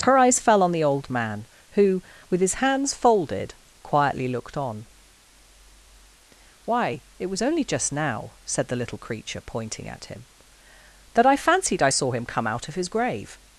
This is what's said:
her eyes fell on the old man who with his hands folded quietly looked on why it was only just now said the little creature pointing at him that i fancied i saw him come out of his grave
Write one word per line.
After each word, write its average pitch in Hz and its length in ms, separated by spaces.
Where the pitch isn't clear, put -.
her 262 140
eyes 254 220
fell 208 240
on 175 80
the 165 120
old 139 260
man 113 360
who 190 300
with 180 120
his 185 140
hands 269 380
folded 165 600
quietly 143 460
looked 123 300
on 113 280
why 208 380
it 185 100
was 190 140
only 294 220
just - 280
now 139 420
said - 240
the 123 80
little 117 220
creature - 440
pointing 110 460
at - 180
him 107 200
that 233 120
i 269 100
fancied 330 460
i 139 80
saw 135 240
him 120 140
come 117 220
out 113 200
of 151 80
his 180 140
grave 220 500